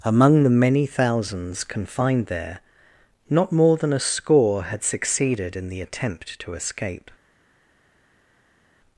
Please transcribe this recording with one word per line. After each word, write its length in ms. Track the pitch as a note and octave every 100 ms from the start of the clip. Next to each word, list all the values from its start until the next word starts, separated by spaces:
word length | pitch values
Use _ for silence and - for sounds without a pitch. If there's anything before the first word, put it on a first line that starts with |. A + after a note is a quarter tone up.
Among 400 | A#2 A2 C3+ D3+
the 60 | C#3
many 380 | A#2+ B2+ C#3 C#3+
thousands 760 | - B2 A#2 G2+ F#2+ F2+ F2+
confined 640 | - A2+ A2+ - B2+ B2+
there, 360 | G#2+ F2 E2 F2+ _ _ _ _ _ _ _
not 220 | D3+ F#3
more 260 | D#3+ D#3+ D#3+
than 160 | D3+
a 60 | C#3
score 640 | - - - D3+ A2 G2+
had 200 | F2+ A2
succeeded 720 | - - - - C#3 A#2 F2+
in 140 | F#2 F#2
the 120 | F#2
attempt 600 | F2 - B2 E2 - -
to 140 | -
escape. 560 | E2+ - - G#2 - - - _ _ _ _ _ _ _ _ _ _ _ _ _ _ _ _ _